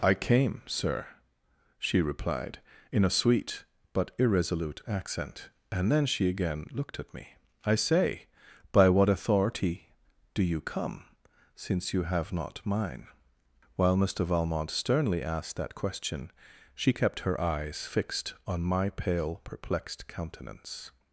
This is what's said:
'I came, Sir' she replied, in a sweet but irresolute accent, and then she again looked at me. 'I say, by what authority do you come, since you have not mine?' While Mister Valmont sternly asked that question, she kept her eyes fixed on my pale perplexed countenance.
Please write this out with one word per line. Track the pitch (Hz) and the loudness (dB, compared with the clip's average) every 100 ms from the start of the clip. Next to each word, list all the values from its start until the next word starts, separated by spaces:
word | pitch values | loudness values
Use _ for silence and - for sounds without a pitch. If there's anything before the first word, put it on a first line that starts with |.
'I | 95 | 4
came, | 98 - 120 131 - | 2 4 4 4 -2
Sir' | - - 80 64 - - _ _ _ _ _ _ | -8 -2 -2 -2 -6 -20 _ _ _ _ _ _
she | - 95 | 0 2
replied, | 76 71 - 67 - - _ - _ | 2 -2 -4 -4 -6 -12 _ -20 _
in | 110 | 2
a | 95 | 2
sweet | - 120 120 - - - _ _ | 4 4 2 0 -14 -16 _ _
but | 101 90 - | -4 -2 0
irresolute | 123 95 85 85 78 - - | 2 4 2 -2 -4 -8 -6
accent, | 101 - - 76 - - _ _ | -6 -4 -8 -8 -12 -18 _ _
and | 92 95 | -2 2
then | 147 139 | 2 0
she | - 92 | 2 0
again | 95 87 76 - | 2 -2 -4 -6
looked | 139 143 - | -8 -8 -10
at | - | -10
me. | 64 - - _ _ | -12 -16 -20 _ _
'I | 107 | 0
say, | 107 - 165 180 - - _ - - - | 0 2 2 2 -4 -14 _ -20 -20 2
by | 101 95 | 8 8
what | 92 98 | 8 6
authority | 95 - 101 101 - 92 87 _ _ _ _ _ | 4 2 2 2 0 -2 -2 _ _ _ _ _
do | - | 0
you | 90 80 | 2 0
come, | - - - - - _ _ _ _ | -4 -6 -6 -8 -16 _ _ _ _
since | - - 92 - | -18 -2 -2 0
you | 95 | -2
have | 85 90 80 | 0 -2 -2
not | 87 73 - | -4 -4 -6
mine?' | 104 104 98 62 - - _ _ _ _ _ | -4 -2 -2 -6 -14 -20 _ _ _ _ _
While | - 92 | 2 4
Mister | 92 98 - | 4 2 0
Valmont | 87 87 82 80 78 | 0 2 0 -2 -2
sternly | - - 135 135 87 | -4 0 0 2 0
asked | 80 82 - - | -2 -4 -6 -8
that | 76 | -8
question, | - 98 - - 76 69 _ - - - | -6 -6 -6 -8 -8 -10 _ -20 -20 -20
she | - 135 | 0 0
kept | - 110 - | 2 0 0
her | 95 - | -4 0
eyes | 87 76 76 - | -2 -2 -4 -8
fixed | - - - - - - - | -4 -4 -2 -6 -8 -12 -6
on | 87 | -2
my | 85 92 98 | 0 0 -2
pale | - - 87 78 85 | -2 -2 0 -2 -6
perplexed | - - - 85 - - - | -10 -12 -4 -4 -4 -16 -12
countenance. | - 82 - - 52 - - - _ _ | -10 -10 -10 -14 -14 -16 -16 -16 _ _